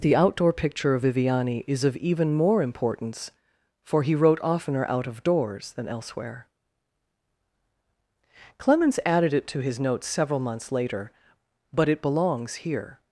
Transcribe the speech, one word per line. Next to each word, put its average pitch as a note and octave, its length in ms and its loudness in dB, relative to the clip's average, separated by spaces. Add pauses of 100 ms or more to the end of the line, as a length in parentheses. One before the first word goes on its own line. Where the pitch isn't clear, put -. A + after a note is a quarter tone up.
The C#3+ 140 4
outdoor F3 360 4
picture D3 440 0
of B2 80 -2
Viviani B2+ 640 0
is C3+ 160 -2
of C3+ 140 2
even E3 360 0
more F3 300 2
importance, A#2 680 -6 (500)
for D#3 220 0
he D#3 100 2
wrote D#3 280 6
oftener D#3 440 -2
out B2+ 220 -2
of A2+ 160 -12
doors A#2+ 480 -2
than B2 160 -10
elsewhere. A#2 580 -10 (2000)
Clemens D4+ 460 4
added E3+ 300 4
it C#3+ 140 0
to - 100 -6
his B2+ 220 -2
notes C3 260 -2
several D3 320 -2
months A#2 320 -6
later, B2 400 -4 (600)
but D#3+ 160 2
it D3+ 120 0
belongs D3 560 -2
here. - 440 -8 (120)